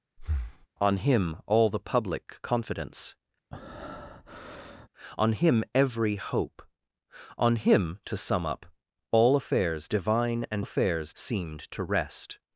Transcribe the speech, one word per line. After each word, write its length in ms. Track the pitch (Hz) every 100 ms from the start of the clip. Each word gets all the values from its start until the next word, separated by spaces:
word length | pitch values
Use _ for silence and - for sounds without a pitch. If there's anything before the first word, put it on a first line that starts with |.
| _ - - 76 - - _ _
On 180 | 101 98
him 400 | 117 120 85 78 -
all 220 | 113 110
the 100 | 104
public 600 | - 123 107 80 - -
confidence, 760 | - 120 110 80 73 - - - _ _ _ - - - - - - - - - - - - - - _ - -
on 140 | 110
him 320 | 107 170 117 110
every 400 | 131 139 113 110
hope, 480 | 101 - 120 76 - - _ _ _ _ - - -
on 200 | 117 117
him, 420 | 214 170 82 90
to 120 | - 101
sum 300 | - 98 82
up, 200 | 71 - _ _ _ _
all 240 | 113 120
affairs 540 | 139 - 123 90 80 -
divine 580 | 104 90 113 120 117 -
and 160 | 104
affairs 540 | 101 - 104 82 78
seemed 460 | - - 107 82 78 -
to 100 | -
rest. 560 | 87 98 76 - - - _